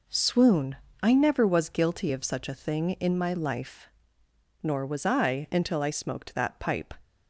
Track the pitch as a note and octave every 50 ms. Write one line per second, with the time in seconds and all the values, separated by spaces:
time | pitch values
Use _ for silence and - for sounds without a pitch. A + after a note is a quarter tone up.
0 | _ _ - - - - - A#3+ B3+ B3 G3 D#3 C3+ C3 C3+ - - - _ _
1 | - G#3+ B3+ C4+ D4 D4+ C#4+ - A#3 G3 F3 E3+ D#3+ - - - E3 E3 E3+ -
2 | - D3+ C3 C3 - - - B2+ - - C#3 - - - D3+ D#3 E3 F3+ F#3 -
3 | F3+ F3+ F3+ F3+ F3+ F3 F3+ F3 D#3 C#3+ B2 A#2+ C#3 - - - - _ _ _
4 | _ _ _ _ _ _ _ _ _ _ _ _ - D#3 D3 C3+ C3+ C3+ D3 C#3+
5 | - F#3 A#3+ C#4+ G3 C3 B2+ C#3 D3+ _ - F3 F3 - F3 D3+ C#3+ D3 D3+ -
6 | - D3 C3 C3+ - - - B2+ B2 - _ _ - E3+ C#3 E2+ - _ - -
7 | - _ _ _ _